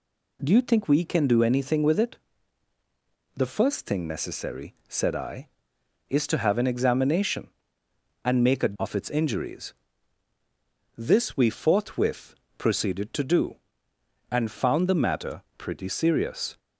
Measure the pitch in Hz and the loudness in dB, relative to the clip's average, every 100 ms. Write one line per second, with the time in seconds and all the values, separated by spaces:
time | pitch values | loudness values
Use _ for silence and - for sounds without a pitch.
0 | _ _ _ _ 135 214 247 226 - 151 | _ _ _ _ 2 4 4 2 4 2
1 | 175 175 139 117 117 131 135 151 151 160 | 4 0 4 4 4 2 0 2 2 2
2 | 233 - _ _ _ _ _ _ _ _ | 0 -4 _ _ _ _ _ _ _ _
3 | _ _ _ - 131 - 262 - - 95 | _ _ _ -4 -4 2 0 0 -4 -4
4 | 82 80 90 - 76 64 71 _ _ - | -2 -6 -6 -6 -8 -8 -12 _ _ -2
5 | 90 76 62 92 - _ _ _ _ _ | -2 -2 -6 -10 -14 _ _ _ _ _
6 | _ 147 - 139 107 104 127 123 127 123 | _ -4 0 0 2 2 0 0 2 2
7 | 131 175 196 - - _ _ _ _ _ | 2 0 -2 -6 -10 _ _ _ _ _
8 | _ _ 127 127 123 131 113 101 113 104 | _ _ 0 2 2 2 0 -2 -4 -4
9 | - 147 156 98 64 52 - _ _ _ | -2 -2 -2 -2 -4 -10 -16 _ _ _
10 | _ _ _ _ _ _ _ _ _ - | _ _ _ _ _ _ _ _ _ -12
11 | 117 220 - - 120 - 156 196 - - | 2 2 2 2 2 2 0 0 -2 -2
12 | 90 - - _ _ _ 117 104 104 92 | -2 -2 -18 _ _ _ -2 0 -2 -4
13 | 104 - 135 170 82 - _ _ _ _ | -6 -6 0 0 0 -8 _ _ _ _
14 | _ _ _ 123 113 - 127 143 180 180 | _ _ _ -2 -2 0 0 2 0 0
15 | 101 76 73 76 _ _ - 82 95 - | 0 -2 -6 -10 _ _ -10 -8 -8 0
16 | 160 151 76 - - - _ | 0 2 -2 -6 -12 -12 _